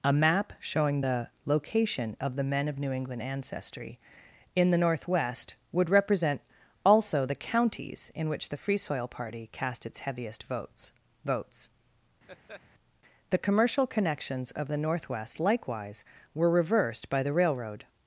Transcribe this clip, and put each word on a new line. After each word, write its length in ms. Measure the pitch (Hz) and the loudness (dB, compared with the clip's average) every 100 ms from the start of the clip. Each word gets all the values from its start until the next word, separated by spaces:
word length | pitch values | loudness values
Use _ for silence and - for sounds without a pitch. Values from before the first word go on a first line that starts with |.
A 100 | 143 | 2
map 400 | 143 156 180 - - | 4 4 2 -2 -10
showing 440 | - - 151 143 | -4 0 2 2
the 280 | 135 123 117 _ | 0 0 -4 _
location 720 | 135 151 - 220 226 - 113 104 | 0 0 2 0 0 0 -4 -2
of 160 | 139 131 | -4 -2
the 80 | |
men 240 | 135 139 147 | -2 0 -2
of 100 | 139 | -2
New 140 | 143 | -4
England 280 | 131 131 123 | -2 -4 -6
ancestry 760 | 123 139 135 - - - 120 123 - - - - _ | -6 -6 -6 -8 -8 -10 -12 -14 -20 -20 -20 -20 _
in 160 | 180 180 | 2 4
the 60 | 175 | 4
Northwest 760 | 170 165 - 180 123 127 - - _ | 4 2 0 0 0 -4 -10 -12 _
would 160 | 170 165 | 0 6
represent 520 | 202 196 196 156 143 _ _ _ _ | 4 4 2 2 0 _ _ _ _
also 400 | 190 214 - 147 | 6 6 6 0
the 100 | 131 | 0
counties 720 | 143 - 233 240 - - - - | -4 0 2 2 0 -8 -10 -12
in 140 | - 156 | -4 -2
which 200 | 151 - | -2 -4
the 80 | 147 | -6
Free 200 | - 196 | -2 -2
Soil 320 | - 139 123 | 0 -2 -4
party 400 | - 117 113 113 | -6 -8 -8 -12
cast 340 | - 131 120 | -6 -6 -4
its 140 | 117 - | -10 -8
heaviest 440 | - 127 117 - | -8 -6 -8 -10
votes 480 | - 123 78 - - _ _ _ | -8 -6 -8 -14 -18 _ _ _
votes. 420 | 139 120 - - - _ _ _ _ _ - 185 - 214 - _ _ _ _ _ _ | -4 -4 -4 -12 -14 _ _ _ _ _ -20 -20 -18 -18 -18 _ _ _ _ _ _
The 80 | 185 | 0
commercial 480 | - 202 240 - 262 | 2 4 4 2 0
connections 640 | - 185 147 - 131 127 | 2 0 -2 -4 -4 -4
of 160 | - 143 | -6 -4
the 100 | 147 | -2
Northwest 600 | 156 165 - 120 110 - | 0 -2 -2 -6 -6 -2
likewise 680 | 175 240 - 110 104 104 - - - | 0 0 -2 -6 -8 -12 -16 -20 -12
were 160 | 151 170 | 0 4
reversed 580 | 175 160 220 120 113 - | 4 4 2 2 -2 -2
by 140 | 135 | 0
the 100 | 135 | 2
railroad. 520 | 151 175 131 110 104 - _ | 2 2 2 -4 -8 -14 _